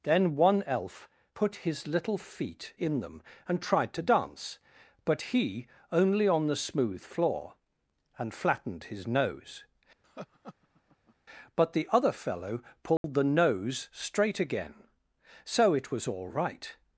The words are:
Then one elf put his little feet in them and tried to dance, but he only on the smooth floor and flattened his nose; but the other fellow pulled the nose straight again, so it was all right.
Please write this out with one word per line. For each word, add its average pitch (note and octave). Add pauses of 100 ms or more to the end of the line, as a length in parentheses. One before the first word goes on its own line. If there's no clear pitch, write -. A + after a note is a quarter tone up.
Then E3+
one G3
elf G#2 (260)
put -
his D#3
little E3+
feet -
in D3+
them D#2+ (260)
and F3+
tried D3
to E3
dance, E3 (480)
but D#3+
he B2 (240)
only G3
on D#3
the C#3+
smooth A2
floor F#2+ (640)
and A#2
flattened B2
his G2
nose; A#2 (1900)
but E3
the D#3
other B3
fellow G2+ (220)
pulled D#3+
the C#3
nose C3+
straight -
again, A2 (560)
so G#3+
it C3
was A#2+
all F#2
right. C#3 (220)